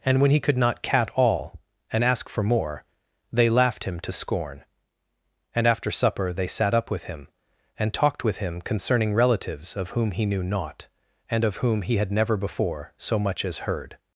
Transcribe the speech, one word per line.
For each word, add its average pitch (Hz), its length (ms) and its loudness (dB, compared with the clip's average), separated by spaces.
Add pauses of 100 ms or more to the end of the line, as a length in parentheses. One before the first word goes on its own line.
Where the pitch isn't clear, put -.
And 131 180 4
when 139 100 6
he 151 80 4
could 139 180 2
not 123 240 2
cat 120 340 0
all, 92 440 2 (320)
and 113 120 0
ask 123 260 0
for - 140 -2
more, 92 400 0 (480)
they 117 180 4
laughed 123 340 2
him 87 180 -4
to - 100 -6
scorn. 76 520 -4 (920)
And 117 140 2
after 113 240 0
supper, 95 420 2
they 92 140 0
sat 101 260 2
up 113 160 0
with 95 140 -4
him 73 240 -10 (500)
and 110 160 -2
talked - 300 0
with 110 140 0
him 85 240 -4
concerning 110 520 0
relatives 101 600 0
of 95 160 -6
whom 113 200 0
he 92 140 -2
knew 98 180 -2
naught, 90 440 -6 (420)
and 113 140 0
of 107 140 0
whom 113 240 0
he 101 160 0
had 98 140 0
never 107 260 2
before 92 600 -4
so - 200 -2
much 101 280 -2
as 90 140 -4
heard. 73 380 -6 (180)